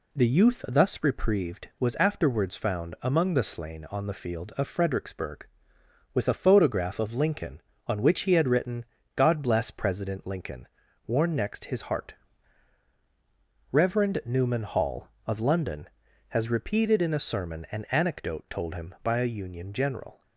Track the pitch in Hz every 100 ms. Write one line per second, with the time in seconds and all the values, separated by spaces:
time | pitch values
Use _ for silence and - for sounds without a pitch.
0 | _ 143 117 143 233 247 - 127 190 -
1 | 151 - - 104 87 95 - _ 123 -
2 | 190 - 151 117 92 - 107 90 85 -
3 | 127 147 185 156 107 - 80 80 78 101
4 | 101 98 - 85 95 - 139 - 170 127
5 | - - 78 73 - _ _ _ _ _
6 | _ 127 120 - 190 202 151 104 90 -
7 | 110 117 156 151 78 71 _ _ - 104
8 | 123 - 190 170 139 123 123 120 - _
9 | _ - 139 165 131 113 117 - 104 95
10 | 98 98 92 95 - 64 64 _ _ _
11 | - 123 170 151 101 - - 123 - 95
12 | - - _ _ _ _ _ _ _ _
13 | _ _ _ _ _ _ _ 139 185 202
14 | 202 190 - 131 123 120 107 - 73 62
15 | - _ - 107 117 170 143 76 73 _
16 | _ _ _ 117 113 117 - 214 220 214
17 | 170 151 - 107 85 80 80 107 - 135
18 | 175 - 85 78 _ - 85 87 82 -
19 | 113 117 123 107 92 87 90 113 139 113
20 | - - _